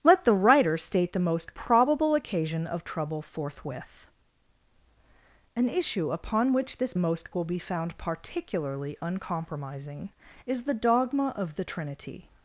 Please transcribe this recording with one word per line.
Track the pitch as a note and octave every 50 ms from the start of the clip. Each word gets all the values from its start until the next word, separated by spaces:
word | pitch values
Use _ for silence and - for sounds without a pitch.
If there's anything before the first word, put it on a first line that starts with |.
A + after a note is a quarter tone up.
| -
Let | D4+ F#4+ F#4 -
the | B3 G#3
writer | F#3+ F#3 A3+ C4+ D4 A3+ D#3+ D#3+
state | E3 - - - F#3 F3+ F3 -
the | F#3
most | F3+ E3+ E3 E3+ - - _
probable | - - - A#3+ A3+ B3+ C#4 D4+ C#4 D#4+ D#4 D4+
occasion | D4+ - - - E3+ D#3+ D3+ D#3+ D#3+ E3
of | - - E3+ -
trouble | - - E3+ D3+ D3 D#3+ D#3
forthwith. | D3+ - - D#3+ D3 C#3+ - - - D3+ C3 B2 B2 - - - - _ _ _ _ _ _ _ _ _ _ _ _ _ _ _ _ _ _ _ _ _ - _ _ _ _ _ _ _ _
An | A#3+ A#3+
issue | B3 - F4+ E4+ - - G#3 D#3+ D3
upon | C#3+ - - - A3+ G#3+ A#3+ C4+ B3+
which | B3+ B3+ - -
this | - B3+ B3+ -
most | F3+ F3 E3 E3+ E3 - - -
will | F3+ E3+
be | E3 F3 F3
found | - - F#3+ E3 E3 E3+ -
particularly | - - F3 D#3+ - - - - F4 - - - F3 D3 C3+ C3+ C#3 C#3+ C#3+ D3+ -
uncompromising | E3+ E3+ F#3 G3 - - F3+ D#3+ E3 - D#3+ D3 C#3+ C3+ C#3+ C#3 C#3 D3 C#3+ D3 - G3+ _ _ - - - - -
is | - C4+ B3 A#3+
the | C#4+ C4+
dogma | A3 - A#3 A#3 B3 C4 B3 C#4+ C#4 C#4 C4+ -
of | - F#3+ D#3+ D3+
the | - F3+
Trinity. | - - - D3+ D3 C#3 - - C#3 - - - _ _ _